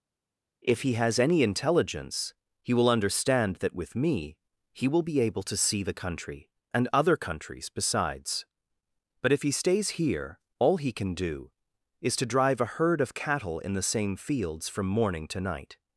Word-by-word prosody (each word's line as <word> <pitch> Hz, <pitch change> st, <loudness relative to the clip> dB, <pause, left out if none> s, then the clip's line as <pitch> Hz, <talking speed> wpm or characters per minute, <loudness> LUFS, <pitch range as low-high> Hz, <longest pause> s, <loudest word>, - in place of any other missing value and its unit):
If 120 Hz, -, +2 dB
he 130 Hz, -2 st, +1 dB
has 115 Hz, 0 st, +2 dB
any 160 Hz, +4 st, +5 dB
intelligence 100 Hz, -5 st, 0 dB, 0.3 s
he 125 Hz, -, -1 dB
will 120 Hz, 0 st, +5 dB
understand 115 Hz, -, +3 dB
that -, -, -3 dB
with -, -, -8 dB
me 120 Hz, -, -1 dB, 0.3 s
he 125 Hz, -, -1 dB
will 170 Hz, +5 st, +3 dB
be 165 Hz, -5 st, -1 dB
able 110 Hz, -5 st, 0 dB
to 105 Hz, -, -4 dB
see 105 Hz, 0 st, +3 dB
the -, -, -5 dB
country 80 Hz, -6 st, -8 dB, 0.2 s
and 120 Hz, +2 st, +2 dB
other 150 Hz, +3 st, +5 dB
countries 85 Hz, -, -8 dB
besides; 70 Hz, 0 st, -1 dB, 0.8 s
but 125 Hz, -, +4 dB
if 145 Hz, -, +3 dB
he 145 Hz, -, +1 dB
stays 185 Hz, -, +1 dB
here 165 Hz, -, -2 dB, 0.2 s
all 185 Hz, -, +5 dB
he 135 Hz, -7 st, -3 dB
can 95 Hz, -4 st, -4 dB
do 80 Hz, -6 st, -6 dB, 0.5 s
is 125 Hz, -3 st, +1 dB
to 130 Hz, -3 st, -2 dB
drive 130 Hz, 0 st, +3 dB
a 120 Hz, -, -3 dB
herd 165 Hz, -1 st, +3 dB
of -, -, -1 dB
cattle 110 Hz, -, -2 dB
in 100 Hz, -, -6 dB
the 95 Hz, -1 st, -2 dB
same 105 Hz, -4 st, +1 dB
fields 85 Hz, -, -4 dB
from 105 Hz, -, -4 dB
morning 95 Hz, -6 st, 0 dB
to 95 Hz, -, -6 dB
night. 90 Hz, -7 st, -7 dB
115 Hz, 175 wpm, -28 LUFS, 95-140 Hz, 0.8 s, any